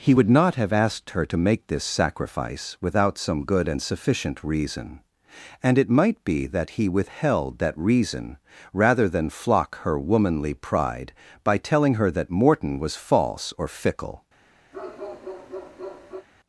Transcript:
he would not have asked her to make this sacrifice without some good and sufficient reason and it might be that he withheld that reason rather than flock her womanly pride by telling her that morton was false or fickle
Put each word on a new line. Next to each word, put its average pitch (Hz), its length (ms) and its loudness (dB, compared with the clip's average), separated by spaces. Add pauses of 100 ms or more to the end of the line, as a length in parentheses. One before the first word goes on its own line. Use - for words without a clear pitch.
he 139 140 6
would 120 160 6
not 165 240 6
have 107 180 -2
asked 107 380 0
her 82 160 0
to - 100 -4
make 101 300 2
this 73 180 -4
sacrifice - 960 -4
without 101 380 0
some 76 260 -2
good 90 240 0
and 73 140 -4
sufficient - 600 -4
reason 76 600 -6 (600)
and 127 160 4
it 117 120 2
might 160 340 2
be 73 220 0
that 80 240 -4
he 107 180 -2
withheld 90 720 -2
that 82 180 -2
reason 78 640 0 (340)
rather 110 380 4
than 80 180 0
flock 95 520 0
her 76 200 -2
womanly 80 540 2
pride 67 580 -4 (320)
by 104 140 2
telling 147 380 2
her 104 160 2
that 82 180 -4
morton 90 480 2
was 76 180 -6
false 71 600 -2
or 78 100 -4
fickle - 560 -6 (2250)